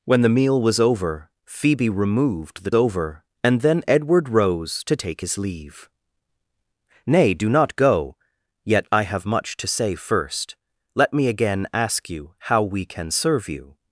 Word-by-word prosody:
When 125 Hz, 0 st, +4 dB
the 115 Hz, -, +5 dB
meal 135 Hz, +2 st, +3 dB
was 115 Hz, 0 st, +2 dB
over, 90 Hz, -10 st, 0 dB, 0.2 s
Phoebe 145 Hz, -6 st, 0 dB
removed 100 Hz, -, -2 dB
the 100 Hz, -, -6 dB
over, 90 Hz, -10 st, 0 dB, 0.2 s
and 120 Hz, 0 st, +3 dB
then 160 Hz, +4 st, +2 dB
Edward 150 Hz, +1 st, +3 dB
rose 90 Hz, -8 st, 0 dB
to -, -, 0 dB
take -, -, -8 dB
his -, -, -3 dB
leave. 85 Hz, -7 st, -9 dB, 1.2 s
"Nay, 95 Hz, -, +5 dB
do 105 Hz, +3 st, -2 dB
not 150 Hz, +3 st, +3 dB
go 135 Hz, 0 st, +2 dB, 0.5 s
yet -, -, +2 dB
I 105 Hz, 0 st, +4 dB
have 100 Hz, -, -6 dB
much -, -, -3 dB
to -, -, -7 dB
say -, -, 0 dB
first; -, -, -3 dB, 0.4 s
let -, -, +3 dB
me 145 Hz, -2 st, +1 dB
again 105 Hz, -4 st, -1 dB
ask 115 Hz, -4 st, -1 dB
you 80 Hz, -2 st, -12 dB
how 115 Hz, -2 st, +1 dB
we 100 Hz, -2 st, -5 dB
can 85 Hz, -3 st, -11 dB
serve 145 Hz, -, +1 dB
you." 70 Hz, -1 st, -11 dB
110 Hz, 165 wpm, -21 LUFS, 90-125 Hz, 1.2 s, the